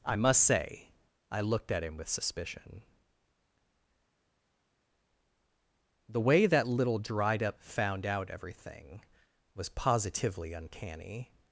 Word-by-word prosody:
I - - -2
must 130 +5 +6
say - - +1 0.4
I 105 +2 -4
looked 110 +1 -3
at 85 - -2
him 80 -1 -9
with 80 - -12
suspicion. - - -5 3.2
The 115 +1 -3
way 150 - +6
that 150 - +3
little 120 -3 0
dried 110 0 -1
up 105 -2 -3
found 95 +4 -4
out 100 -2 -4
everything - - -15 0.5
was - - -8
positively 95 -6 -2
uncanny. 85 +7 -13
105 Hz, 110 wpm, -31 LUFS, 95-120 Hz, 3.2 s, must